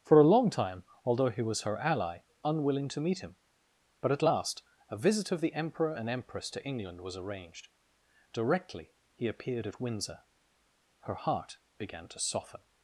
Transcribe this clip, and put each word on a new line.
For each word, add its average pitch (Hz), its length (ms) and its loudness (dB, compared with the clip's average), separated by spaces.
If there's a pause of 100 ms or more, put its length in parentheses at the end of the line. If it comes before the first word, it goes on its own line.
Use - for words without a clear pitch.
For 156 160 10
a 147 80 10
long 220 220 8
time, 95 340 -2 (220)
although 127 240 2
he 117 120 -4
was 110 200 -2
her 107 160 -2
ally, 104 440 -2 (240)
unwilling 143 440 0
to 147 120 -6
meet 180 200 -2
him; 90 160 -14 (640)
but 127 120 2
at 143 100 0
last 127 400 0 (280)
a 104 60 -6
visit 190 340 2
of 170 100 -2
the 156 140 0
Emperor 156 400 -2
and 113 160 -6
Empress 120 420 -6
to - 140 -8
England 98 360 -6
was 92 160 -8
arranged. 92 520 -10 (640)
Directly 120 600 -2 (220)
he 120 140 -2
appeared 117 380 -6
at 101 140 -8
Windsor 110 400 -6 (840)
her 104 120 -6
heart - 440 -4 (180)
began 85 320 -10
to - 100 -18
soften. - 440 -6 (220)